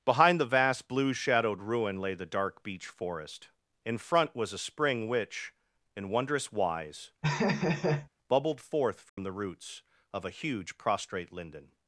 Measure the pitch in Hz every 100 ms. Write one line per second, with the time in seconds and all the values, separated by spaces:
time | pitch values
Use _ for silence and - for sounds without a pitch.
0 | - 123 170 175 123 131 135 127 - 127
1 | 135 123 - 117 113 95 104 120 104 95
2 | 98 90 87 98 98 - 104 92 - -
3 | 90 85 76 - - _ _ _ 113 117
4 | - 170 151 123 107 98 - - 147 120
5 | 110 120 101 - - _ _ _ _ -
6 | 98 113 135 143 - 104 92 82 78 -
7 | - _ 151 - 208 - 170 156 180 147
8 | - _ _ 131 151 147 - 156 123 -
9 | - - 98 95 101 85 - - _ _
10 | _ 98 90 - 160 113 85 - 117 104
11 | - 95 85 90 82 76 71 _